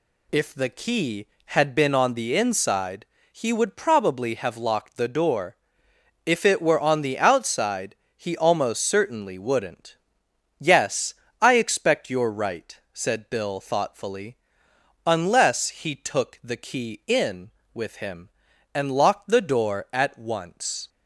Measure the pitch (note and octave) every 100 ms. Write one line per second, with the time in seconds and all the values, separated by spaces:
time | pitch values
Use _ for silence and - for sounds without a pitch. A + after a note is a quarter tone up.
0 | _ _ _ D3 D3 C#3 B2+ - - A#3+
1 | C#3 G#2 - _ _ D#3+ D3 C3 D3 C3+
2 | B2+ A#2 A2+ D#3+ B3 A3+ - G2 F#2 G2
3 | _ _ _ - A3+ A3+ A3+ - - D#4
4 | G3+ B2+ A#2+ A2 B2+ A2+ A#2 G#2+ - -
5 | A#2+ C3+ E3 A2+ F2+ _ _ _ _ _
6 | _ _ - E3+ G#3 G3 D#3+ D#3+ D3+ D#3
7 | C#3 C3 F#3+ C4+ - - G#2 G2 G2 _
8 | _ _ F3 - D#3+ E3+ B2+ G#2+ - G3+
9 | F#3 A2+ G2 F#2 G#2 C3 F#2+ - - _
10 | _ _ _ _ _ _ D3 E3+ G#2 -
11 | - - _ _ A#3 A#3+ A3 - E3+ D3
12 | - B2+ A#2 G#2 G#2 E2+ _ - _ -
13 | - A2+ - A#2 G#2 F#2+ - G#2+ G2 -
14 | G#2 G2 G#2 _ _ _ _ _ _ _
15 | - E3 E3+ B3 E3 - - - D#3+ C#3+
16 | - C#3+ A#2+ - A#2+ A#2+ - C3+ A#2 G#2+
17 | - B3 D3 F2+ F#2 _ _ A2+ G#2+ -
18 | G#2 F2 F2+ _ _ _ _ C#3+ C#3 C3
19 | E3 G3+ - A#3 E3+ B2+ G#2+ G2+ - B2+
20 | C#3 - A2+ G#2+ F2 _ - - - _